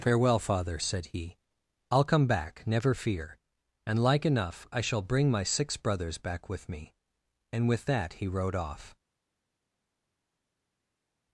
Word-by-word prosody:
"Farewell, 120 Hz, -1 st, +5 dB
father", 90 Hz, -5 st, -2 dB
said 90 Hz, -5 st, -2 dB
he; 85 Hz, +1 st, -9 dB, 0.5 s
"I'll 130 Hz, +3 st, +7 dB
come 150 Hz, -1 st, +5 dB
back, 90 Hz, -10 st, -1 dB
never 115 Hz, +3 st, +2 dB
fear, 85 Hz, -11 st, -4 dB, 0.5 s
and 110 Hz, +1 st, +1 dB
like 135 Hz, +5 st, +4 dB
enough 110 Hz, -, 0 dB
I 125 Hz, -, -2 dB
shall 115 Hz, -1 st, 0 dB
bring 130 Hz, +9 st, +3 dB
my 105 Hz, -7 st, +2 dB
six 145 Hz, +10 st, +1 dB
brothers 90 Hz, -7 st, -3 dB
back 90 Hz, -1 st, -7 dB
with -, -, -9 dB
me"; 80 Hz, +1 st, -11 dB, 0.6 s
and 115 Hz, +1 st, 0 dB
with 120 Hz, -2 st, +1 dB
that 140 Hz, -6 st, 0 dB
he 100 Hz, -2 st, -5 dB
rode 95 Hz, +1 st, -2 dB
off. 85 Hz, -6 st, -7 dB
110 Hz, 145 wpm, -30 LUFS, 90-125 Hz, 0.6 s, I'll